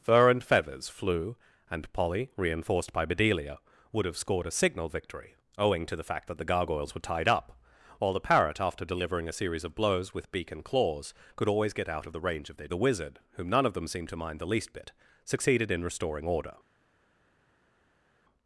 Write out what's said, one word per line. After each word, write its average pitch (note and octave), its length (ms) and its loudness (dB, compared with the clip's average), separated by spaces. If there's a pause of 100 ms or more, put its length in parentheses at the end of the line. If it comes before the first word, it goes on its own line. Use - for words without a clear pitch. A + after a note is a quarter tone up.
Fur A#2+ 300 8
and B2 120 2
feathers D2+ 460 2
flew F#2 460 -2 (340)
and D#2+ 240 -6
Polly, F#2 420 0
reinforced E2+ 560 0
by E2 140 0
Bedelia, E2 540 0 (340)
would G#2+ 120 0
have E2+ 120 -4
scored F#2 300 -2
a G2 40 -6
signal G2 380 0
victory - 460 -10 (220)
owing G2 280 2
to E2+ 100 -4
the D#2+ 80 -6
fact - 240 -6
that E2+ 120 -10
the E2 60 -4
gargoyles E2 500 0
were E2 60 -6
tied E2 260 -2
up, - 320 0 (400)
while G2 140 2
the F#2+ 80 0
parrot, F#2+ 380 4
after F#2+ 240 0
delivering F2 460 -2
a D#2+ 40 -6
series E2 300 -2
of E2 120 -8
blows F#2+ 360 0
with - 200 -8
beak F2+ 200 -4
and D#2 140 -12
claws, F2 480 0 (220)
could G#2+ 120 0
always G#2 260 0
get G2 140 -4
out D#2 200 -6
of D#2+ 80 -14
the E2 60 -8
range D#2+ 300 -4
of D#2 60 -16
their D2+ 120 -12
the F2 100 -2
Wizard, F#2 400 0 (160)
whom F2 160 -6
none C3 160 4
of G#2 80 0
them E2 140 -4
seemed E2+ 220 -8
to E2+ 60 -8
mind E2 220 -6
the D#2+ 80 -6
least G#2+ 260 -2
bit, - 200 -16 (320)
succeeded A#2+ 480 0
in E2+ 100 0
restoring D#2+ 460 -4
order. D#2+ 260 -2 (1900)